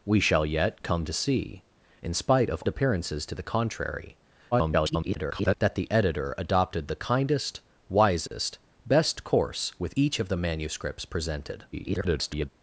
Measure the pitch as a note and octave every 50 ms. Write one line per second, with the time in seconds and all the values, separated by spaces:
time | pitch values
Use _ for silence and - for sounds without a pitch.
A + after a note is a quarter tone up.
0 | _ G2 G#2+ G#2 - - F#2 D#2 D#2 D#2 D#2 D#2 E2+ A2 - - - - F2 E2+
1 | E2 E2 - - - C#3+ C3+ G#2 - - - - _ _ _ _ _ _ _ _
2 | - F2 E2+ - - - C3 C3 A#2+ - - - - G2+ F#2 - C3+ C3+ A2+ F2
3 | E2 - D#2 D2+ - - - - F2 - - A2+ A#2 A2 - - - - - -
4 | - - - _ _ _ _ _ _ _ A#2+ B2 - D#2+ D#2 E2 D#2 D#2 D#2+ E2+
5 | E2+ - - D#2 D#2 C#2+ C#2+ - G2+ G#2+ G2 - A2 G2+ - G2+ F2 - - A2+
6 | G2+ F2 D2+ D2+ C#2 C#2 B1+ - E2+ D#2+ G2 F#2 F#2 - - E2+ D2+ D2 D#2 -
7 | - - A#2+ C3 C#3 C3+ D3 C3 - - - - _ _ _ _ _ - F#2+ G2+
8 | G#2+ G#2 F2 E2+ - - - - - - - - _ _ _ _ _ A2+ B2+ D#3
9 | D#3+ - - - - - - A#2 D2+ A#1+ - - - - - _ F2+ E2+ - C#3
10 | C#3 D3 - - G#2+ F#2 F#2+ F2 F2 E2+ D#2+ D#2+ D#2 C#2+ - - - C#2+ - -
11 | - _ - F2 D#2 D#2+ D2+ D2 D2 - - - - _ - - - - F#2+ -
12 | - F#2 D#2+ C#2 - - - D2+ D2 C#2+ _ _